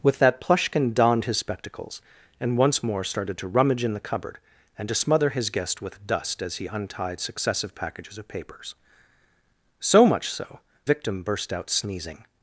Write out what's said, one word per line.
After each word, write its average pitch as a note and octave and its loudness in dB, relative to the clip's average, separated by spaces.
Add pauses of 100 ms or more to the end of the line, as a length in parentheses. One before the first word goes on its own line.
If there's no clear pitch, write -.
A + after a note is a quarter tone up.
With C#3+ 4
that B2+ 6
Plushkin D3 2
donned A#2 4
his A2+ -2
spectacles, - -8 (380)
and B2 0
once C#3 4
more G#2 -2
started G2 -4
to G2 -8
rummage B2 4
in A2+ 0
the G#2 -4
cupboard, - -6 (380)
and G#2+ -6
to A#2 -2
smother D3 2
his B2 -2
guest F#2 -4
with G2+ -10
dust - -4
as F2+ -6
he G2 -6
untied F#2 -6
successive - -4
packages F2 -10
of G#2+ -16
papers - -12 (1080)
so A3 8
much C#3+ 2
so - -10 (240)
victim G2+ 0
burst G2+ -4
out F2+ -6
sneezing. F2 -6 (200)